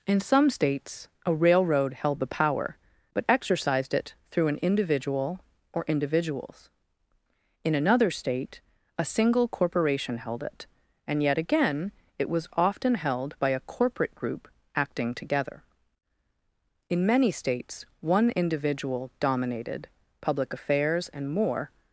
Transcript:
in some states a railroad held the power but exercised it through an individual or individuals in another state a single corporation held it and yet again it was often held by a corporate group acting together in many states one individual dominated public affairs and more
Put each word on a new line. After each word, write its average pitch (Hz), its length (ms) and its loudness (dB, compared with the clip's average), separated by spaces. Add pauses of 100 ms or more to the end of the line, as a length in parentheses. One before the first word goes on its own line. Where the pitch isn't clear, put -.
in 202 120 2
some 277 300 4
states - 600 -4 (160)
a 170 100 2
railroad 160 580 4
held 139 260 -2
the 131 80 -2
power - 500 -2 (360)
but - 160 -2
exercised 151 640 0
it - 220 -4 (160)
through 165 160 2
an 147 100 0
individual 160 800 -2 (340)
or 170 140 -4
individuals 151 840 -2 (920)
in 160 120 0
another 196 340 4
state - 520 -6 (360)
a 156 80 0
single 240 420 2
corporation 151 680 0
held 117 240 -6
it - 240 -10 (400)
and 147 160 0
yet 143 160 2
again 170 540 0 (260)
it - 120 0
was 165 240 -2
often 202 420 2
held 143 440 -2
by 135 100 2
a 131 100 0
corporate - 560 -2
group - 320 -6 (280)
acting 123 380 -2
together - 500 -4 (1300)
in 180 180 0
many 240 240 4
states - 540 -6 (160)
one 202 300 2
individual 143 880 -2
dominated 127 720 -2 (360)
public 139 280 -2
affairs 151 560 -2
and 139 220 -8
more 156 400 -2 (220)